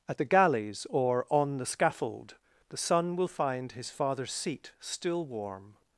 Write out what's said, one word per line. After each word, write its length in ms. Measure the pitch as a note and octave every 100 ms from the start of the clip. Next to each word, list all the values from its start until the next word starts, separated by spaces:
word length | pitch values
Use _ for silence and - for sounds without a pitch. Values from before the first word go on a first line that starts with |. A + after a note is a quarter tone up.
| -
At 100 | C#3+
the 80 |
galleys 600 | C#3+ F#3+ F#3 A#2+ G#2+ G2+ -
or 360 | E3+ B2+ B2 -
on 280 | D3 C#3+ C#3
the 80 |
scaffold 680 | B2 - E3 - B2 A2 A2 - _ _ _
the 80 | -
son 380 | - E3+ F3
will 120 | F3 F3+
find 440 | - C#3+ B2+ B2+
his 180 | B2+ A#2+
father's 440 | - C#3 C3 B2
seat 380 | - E3 C3+ - _
still 460 | - - F3 E3+
warm." 500 | D3+ A2+ G2+ F#2+ G2+ G#2+ _